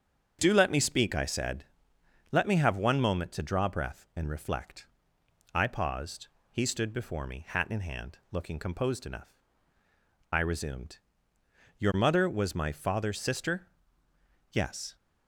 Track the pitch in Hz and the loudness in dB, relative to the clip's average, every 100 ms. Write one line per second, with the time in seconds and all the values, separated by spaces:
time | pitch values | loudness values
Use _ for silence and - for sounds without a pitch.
0 | _ _ _ - 170 202 185 147 - 135 | _ _ _ 2 6 8 6 4 2 2
1 | 110 78 67 - 64 67 - _ _ _ | 2 0 -2 -2 -4 -6 -10 _ _ _
2 | _ _ _ 156 202 180 139 95 110 135 | _ _ _ 0 4 4 4 4 2 4
3 | 120 90 85 - 76 95 98 87 65 - | 4 2 -2 -6 -2 0 0 -2 -4 -8
4 | _ - 76 78 - 67 - - - _ | _ -6 -4 -4 -4 -6 -6 -20 -20 _
5 | _ _ _ _ _ 85 113 - 80 65 | _ _ _ _ _ 0 0 0 -2 -2
6 | 71 - - _ _ - 123 - 110 117 | -8 -12 -18 _ _ -2 -2 -2 -4 -4
7 | - 80 67 65 - - - 110 90 64 | -6 -6 -6 -10 -4 -2 -2 -4 -4 -8
8 | 62 - _ 87 - 78 95 87 127 123 | -10 -14 _ -6 -6 -6 -6 -2 -2 -4
9 | - 64 - _ _ _ _ _ _ _ | -8 -12 -14 _ _ _ _ _ _ _
10 | _ _ _ 82 82 82 78 65 64 - | _ _ _ 0 2 0 -4 -8 -10 -18
11 | _ _ _ _ _ _ _ _ 104 95 | _ _ _ _ _ _ _ _ 0 4
12 | 123 175 185 107 98 90 76 76 - 104 | 4 4 2 0 0 0 -2 -2 -2 -2
13 | 107 101 - 131 - 180 - _ _ _ | -2 -4 -4 -2 -4 -4 -8 _ _ _
14 | _ _ _ _ _ 117 80 - - - | _ _ _ _ _ -2 -2 -6 -14 -16
15 | _ _ | _ _